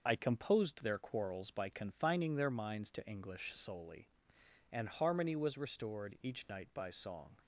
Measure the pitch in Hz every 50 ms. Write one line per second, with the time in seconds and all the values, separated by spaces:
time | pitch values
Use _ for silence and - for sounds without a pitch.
0 | _ 123 117 - - 127 123 - - - 202 220 202 165 - - - 110 104 101
1 | - - - 110 104 95 90 92 95 - _ 104 98 98 - - 107 101 - -
2 | - 160 175 180 170 160 151 139 143 139 127 117 107 107 107 107 104 - - -
3 | - - 107 98 95 98 92 - - - - - - - 95 87 82 82 82 -
4 | - _ _ _ _ _ _ - - - - - _ _ - 120 110 101 - -
5 | 156 170 175 175 170 165 160 151 151 151 139 139 143 - - - 120 107 107 104
6 | 104 101 101 - - 131 123 - - - 104 95 87 - _ - 92 92 87 -
7 | - 98 90 82 69 - - - _